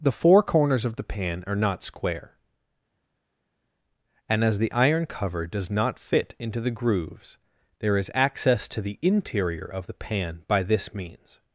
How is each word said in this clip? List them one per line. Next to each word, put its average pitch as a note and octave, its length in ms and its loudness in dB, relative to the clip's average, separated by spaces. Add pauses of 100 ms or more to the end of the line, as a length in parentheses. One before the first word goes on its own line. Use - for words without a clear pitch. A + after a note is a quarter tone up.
The C#3+ 80 4
four F3+ 300 8
corners C#3+ 420 2
of A2+ 120 -2
the A2 80 -8
pan F2+ 420 -4
are G2+ 100 -2
not G2+ 280 2
square; - 520 -6 (1900)
and A2 140 2
as G#2+ 160 2
the A2 140 0
iron D3+ 340 2
cover E2+ 400 -4
does F#2+ 240 -6
not G#2+ 260 0
fit - 440 -2
into A#2 200 -6
the A#2+ 120 -2
grooves, G#2+ 680 -4 (400)
there G#2 180 2
is G2 180 -2
access C3 520 2
to - 140 -6
the G2+ 200 -6
interior G2 640 0
of F#2+ 220 -8
the - 100 -12
pan E2+ 540 -4
by G2+ 140 2
this G2 320 0
means. - 460 -12 (160)